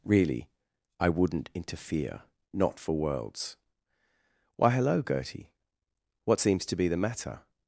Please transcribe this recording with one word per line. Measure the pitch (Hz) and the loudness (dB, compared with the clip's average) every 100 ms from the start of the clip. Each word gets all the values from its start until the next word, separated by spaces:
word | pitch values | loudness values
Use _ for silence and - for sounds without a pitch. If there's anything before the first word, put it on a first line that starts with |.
Really, | - 101 82 60 58 _ _ _ _ _ | 4 4 4 -2 -8 _ _ _ _ _
I | 90 | 2
wouldn't | 82 90 82 - | 4 2 2 -4
interfere, | 92 80 - - 80 69 50 - _ _ | -8 -8 -10 -4 -4 -4 -8 -16 _ _
not | 95 92 - | 0 0 0
for | - 80 | -4 -2
worlds!" | 76 67 55 - - - _ _ _ _ _ _ _ _ _ | -2 -2 -6 -10 -14 -14 _ _ _ _ _ _ _ _ _
"Why, | - 120 | 2 2
hello, | 127 131 165 | 4 2 0
Gertie! | - 67 62 - - _ _ _ _ _ _ _ | -2 -4 -4 -14 -18 _ _ _ _ _ _ _
What | - 110 | 0 2
seems | 104 92 - | 4 2 -2
to | 87 | -2
be | 90 | 0
the | 85 | 0
matter? | 107 117 - - _ _ | -2 -4 -12 -14 _ _